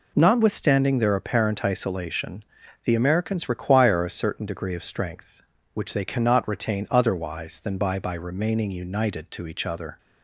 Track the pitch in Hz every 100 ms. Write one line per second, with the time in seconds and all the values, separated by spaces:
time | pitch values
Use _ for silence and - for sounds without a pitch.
0 | _ - 170 247 214 - - 139 139 131
1 | 107 101 - 117 107 107 101 92 101 92
2 | 85 - - 95 - _ - _ - 113
3 | 131 165 - 185 - 123 - 135 123 87
4 | 90 - 107 - 101 95 95 87 - -
5 | 90 82 - - _ _ _ - 98 104
6 | 98 - 117 123 110 104 - 101 101 123
7 | 117 90 80 80 82 - 107 95 98 95
8 | 92 87 87 92 110 113 104 92 90 101
9 | 110 87 80 - 82 80 - 85 80 -
10 | _ _